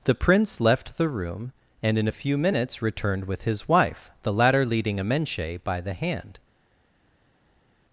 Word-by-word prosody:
The 130 - +4
prince 195 - +3
left 115 +2 +2
the 165 - +2
room, 105 - -6 0.3
and 110 0 +2
in 110 0 +1
a 110 - 0
few 140 +4 -2
minutes 145 -8 0
returned 100 -3 -2
with 95 -1 -6
his 110 -4 -3
wife, - - +3
the 105 - -1
latter 125 +5 +5
leading 110 -4 -1
Amenche 95 - -2
by 90 -3 -4
the 100 +1 -6
hand. - - -6
110 Hz, 160 wpm, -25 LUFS, 100-130 Hz, 0.3 s, latter